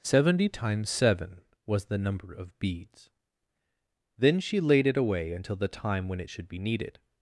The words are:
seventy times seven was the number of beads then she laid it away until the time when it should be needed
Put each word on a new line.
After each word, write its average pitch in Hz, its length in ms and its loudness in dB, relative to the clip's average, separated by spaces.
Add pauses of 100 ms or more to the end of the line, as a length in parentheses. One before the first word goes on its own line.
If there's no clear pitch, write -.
seventy 175 460 4
times 107 400 -2
seven 92 520 0 (260)
was 101 180 0
the 101 140 -4
number 98 340 -4
of - 240 -14
beads - 540 -6 (1080)
then 147 220 4
she 196 220 -2
laid 143 240 6
it 131 100 2
away 92 380 0
until 95 240 -6
the 98 100 -2
time 95 400 -4
when 90 140 -6
it - 80 -12
should - 200 -12
be 87 120 -10
needed 110 400 -4 (220)